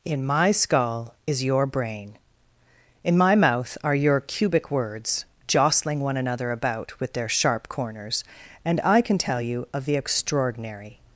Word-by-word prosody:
In 150 -6 -4
my 150 +8 +3
skull 115 - +1
is 140 -4 -1
your 135 +1 +1
brain. 110 -6 -6 0.9
In 175 - +2
my 185 +3 +6
mouth 125 - +2
are 150 -1 +1
your 140 0 +3
cubic 165 +4 -1
words, 110 -5 -2 0.2
jostling 150 -1 +4
one 140 -1 -2
another 125 -1 -3
about 120 -1 -4
with 130 - -6
their 120 -3 -5
sharp 115 -1 +1
corners, 110 -5 -5 0.4
and 170 -1 0
I 210 +5 +6
can 215 -5 0
tell 125 -6 -1
you 120 +1 -5
of 140 -1 -6
the 145 0 0
Extraordinary. 115 -7 -2
130 Hz, 155 wpm, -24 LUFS, 115-150 Hz, 0.9 s, my